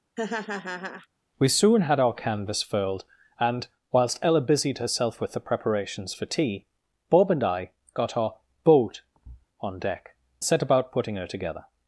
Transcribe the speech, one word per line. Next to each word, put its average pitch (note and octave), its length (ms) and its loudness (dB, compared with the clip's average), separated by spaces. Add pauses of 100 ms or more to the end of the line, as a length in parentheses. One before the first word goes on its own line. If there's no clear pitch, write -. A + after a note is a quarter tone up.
(1400)
We C3+ 100 2
soon G#3+ 340 4
had C#3+ 160 2
our B2 140 4
canvas G#2 500 -4
furled, G2 420 -2 (340)
and, A#2+ 280 -2 (240)
whilst B2 320 2
Ella E3 180 4
busied C3+ 380 0
herself A#2 420 -2
with - 120 -4
the A#2 80 -4
preparations G#2+ 720 -4
for - 120 -8
tea, A2 420 -2 (420)
Bob F#3+ 220 6
and D3 120 0
I F2+ 280 -2 (220)
got A#2+ 240 -4
our A2 180 -2 (280)
"boat" C3+ 400 4 (580)
on F#2+ 180 -8
deck, - 360 -8 (280)
set D#3+ 180 0
about C3 300 2
putting A2+ 240 -2
her F2+ 120 -6
together. E2+ 380 -8 (220)